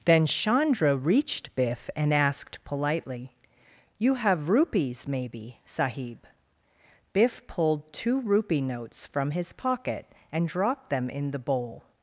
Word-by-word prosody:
Then 165 -2 +7
Chandra 215 - +3
reached 200 - +1
Biff 120 -2 -1
and 150 -1 +2
asked 145 -1 +1
politely, 140 -3 -3 0.7
"You 255 +5 +4
have 190 - +1
rupees, 190 - +2
maybe, 125 -4 -6
sahib?" 120 -2 -4 0.9
Biff 230 +5 +3
pulled 155 -2 -1
two 240 - 0
rupee 205 - +2
notes 120 -3 -6
from 140 0 -2
his 175 +4 -3
pocket 255 -1 -3 0.2
and 165 +2 0
dropped 215 - -1
them 130 -3 -1
in 140 +2 -4
the 140 -3 -7
bowl. 125 -4 -3
150 Hz, 130 wpm, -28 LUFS, 130-205 Hz, 0.9 s, Then